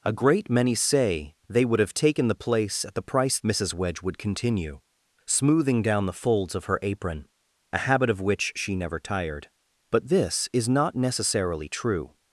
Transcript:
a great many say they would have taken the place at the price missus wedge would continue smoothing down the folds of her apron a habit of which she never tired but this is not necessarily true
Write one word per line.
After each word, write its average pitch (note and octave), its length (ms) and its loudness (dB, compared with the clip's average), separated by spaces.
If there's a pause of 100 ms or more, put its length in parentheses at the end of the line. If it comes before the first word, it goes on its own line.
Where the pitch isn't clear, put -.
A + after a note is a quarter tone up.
a G#2+ 100 0
great C#3+ 360 2
many B2 240 4
say F#2+ 640 0 (120)
they A#2+ 160 2
would A2+ 160 2
have G#2 140 2
taken D3+ 340 2
the G#2+ 160 0
place A2 420 0
at - 100 -16
the A2+ 80 -4
price C3 400 0
missus G2+ 320 -2
wedge F2 260 -4
would F#2 160 -4
continue F#2+ 640 -4 (460)
smoothing C3+ 560 4
down G2+ 240 2
the F2+ 140 -6
folds G#2 340 0
of F#2 100 -4
her F#2+ 160 0
apron F#2 480 -6 (420)
a - 80 -2
habit C3 300 2
of G2 140 -2
which G2 320 -2
she - 200 -6
never E2 240 -4
tired E2 520 -6 (400)
but A#2 180 0
this D#3 440 0
is A#2+ 180 0
not C#3+ 240 0
necessarily G2 720 -2
true F2+ 460 -2 (180)